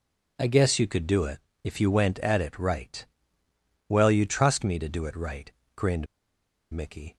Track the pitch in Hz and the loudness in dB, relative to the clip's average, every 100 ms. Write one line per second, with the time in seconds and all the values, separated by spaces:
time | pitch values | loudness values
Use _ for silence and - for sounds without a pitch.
0 | _ _ _ - 127 135 139 - 110 98 | _ _ _ -4 2 4 4 2 0 -2
1 | 82 98 73 71 _ _ 98 - 101 104 | 0 0 0 -6 _ _ -10 0 2 4
2 | 98 92 107 107 80 - 90 78 65 - | 2 0 -2 0 -2 -4 -4 -4 -8 -18
3 | - _ _ _ _ _ _ _ _ 104 | -18 _ _ _ _ _ _ _ _ 4
4 | 107 104 104 - 139 - 90 85 78 82 | 4 4 0 2 0 2 -2 -2 -4 -6
5 | 78 82 82 73 73 _ _ - 98 85 | -6 -8 -10 -10 -14 _ _ -4 -2 -2
6 | 76 _ _ _ _ _ _ 82 76 78 | -6 _ _ _ _ _ _ -10 -10 -12
7 | 76 | -16